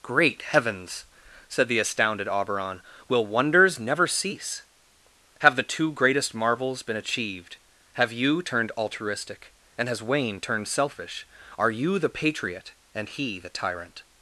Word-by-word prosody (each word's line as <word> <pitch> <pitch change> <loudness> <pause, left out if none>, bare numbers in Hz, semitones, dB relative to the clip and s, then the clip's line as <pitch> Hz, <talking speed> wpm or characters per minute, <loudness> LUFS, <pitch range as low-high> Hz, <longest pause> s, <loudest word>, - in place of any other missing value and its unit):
"Great - - +3
Heavens!" 95 -7 0 0.4
said - - +2
the - - +2
astounded 110 -2 +1
Auberon. 95 -2 -3 0.3
"Will 120 -3 +3
wonders 150 - +5
never 145 +10 +2
cease? 410 - -2 0.8
Have 145 -4 +8
the 130 - -1
two 160 -1 -1
greatest 140 -1 +3
marvels 120 +3 -1
been - - -5
achieved? 100 -4 -5 0.4
Have 120 -2 +2
you 140 +8 +1
turned 115 -9 -1
altruistic, 105 -1 -6 0.2
and 120 +1 -1
has 115 -3 -4
Wayne 120 -5 -1
turned 105 +2 -3
selfish? 140 +1 -3 0.3
Are 110 - +3
you 155 - -1
the - - +1
patriot, 155 -1 -3 0.2
and 105 -1 -6
he 120 -11 -5
the 90 0 -14
tyrant?" 90 -2 -6
120 Hz, 145 wpm, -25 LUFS, 105-140 Hz, 0.8 s, Have